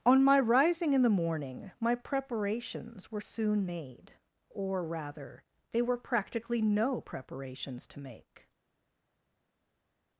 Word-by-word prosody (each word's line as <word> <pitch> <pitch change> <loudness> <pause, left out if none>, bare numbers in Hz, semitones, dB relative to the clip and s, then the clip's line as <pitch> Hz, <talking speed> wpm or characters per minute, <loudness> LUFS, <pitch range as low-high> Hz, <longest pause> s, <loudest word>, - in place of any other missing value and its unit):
On 265 +2 +8
my 275 0 +8
rising 285 +6 +4
in 265 -2 +5
the 240 - +6
morning 165 -3 -1
my 235 +1 +3
preparations 235 -4 -4
were 210 - -3
soon 210 -1 -1
made; 160 -8 -8 0.4
or, 190 -2 -2
rather, 150 -5 -7 0.3
they 235 +1 +2
were 245 0 +1
practically 235 -1 -2
no 220 +4 +2
preparations 130 -1 -8
to 145 - -12
make. 130 -5 -15
215 Hz, 120 wpm, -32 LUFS, 165-245 Hz, 0.4 s, On